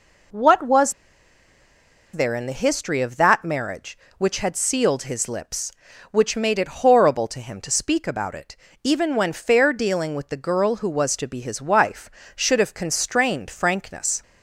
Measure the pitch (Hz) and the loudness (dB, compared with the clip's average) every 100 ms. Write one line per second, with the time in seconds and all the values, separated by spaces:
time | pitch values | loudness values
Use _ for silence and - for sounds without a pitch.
0 | _ _ _ 208 269 359 269 262 277 - | _ _ _ 2 4 4 4 4 4 -2
1 | _ _ _ _ _ _ _ _ _ _ | _ _ _ _ _ _ _ _ _ _
2 | _ 165 127 120 123 131 262 294 - 139 | _ -2 -2 0 -4 -2 -2 -2 -4 -2
3 | 123 123 175 214 170 147 113 92 - - | -2 2 2 2 0 -6 -6 -10 -14 -20
4 | _ _ 190 - 185 - - 254 220 135 | _ _ -4 -2 -6 -4 -4 2 2 0
5 | 135 120 - 113 - - - _ - - | -4 -6 -6 -8 -8 -10 -10 _ -20 -20
6 | - 208 214 226 220 202 185 - 262 247 | -2 0 2 0 -2 0 -4 2 6 8
7 | 170 120 113 131 117 98 - - - 320 | 6 4 -6 -8 -12 -12 -4 -4 0 -2
8 | - 117 98 82 - - _ _ 254 294 | -2 -6 -6 -8 -16 -20 _ _ -2 0
9 | 330 247 180 160 - 233 277 240 214 185 | 0 0 0 -2 2 4 4 2 -2 0
10 | 156 143 - 139 170 180 202 226 196 147 | -2 -4 -6 -8 -2 0 0 0 -2 0
11 | 139 - 135 127 123 107 143 208 104 - | 0 -2 -6 -8 -8 -8 2 2 2 -2
12 | - - - - - 247 196 - 170 - | -20 -20 -20 -6 0 2 2 -2 -4 -4
13 | - 247 262 151 92 - 175 190 - - | -2 0 0 -2 -8 -2 -2 -2 -6 -8
14 | - - _ _ | -6 -6 _ _